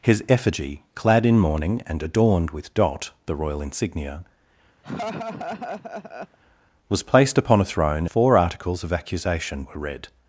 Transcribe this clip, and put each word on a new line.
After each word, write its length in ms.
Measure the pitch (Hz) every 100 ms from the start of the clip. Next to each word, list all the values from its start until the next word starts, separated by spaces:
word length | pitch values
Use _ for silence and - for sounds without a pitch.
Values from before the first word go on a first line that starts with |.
His 200 | - 107 -
effigy, 560 | 127 110 - 71 71 _
clad 320 | - 113 113 117
in 120 | 117
mourning 440 | 82 78 80 117
and 160 | - 80
adorned 480 | 78 110 113 92 82
with 240 | 78 -
dot 380 | - 90 67 - _ -
the 80 |
royal 260 | 76 76 73
insignia, 640 | 73 - 98 82 71 73 87 _ _ _ _ _ - - 220 220 226 - 165 202 - 208 - - - 117 - _ _ _ _ _ _
was 160 | 101
placed 340 | - 131 135 -
upon 220 | - 107
a 40 |
throne 440 | 92 - 76 76
four 320 | 87 113 127 110
articles 460 | 85 - 90 87
of 100 | 82
accusation 760 | 85 - 90 95 85 - 71 71
were 80 | 76
read. 280 | 73 67 - _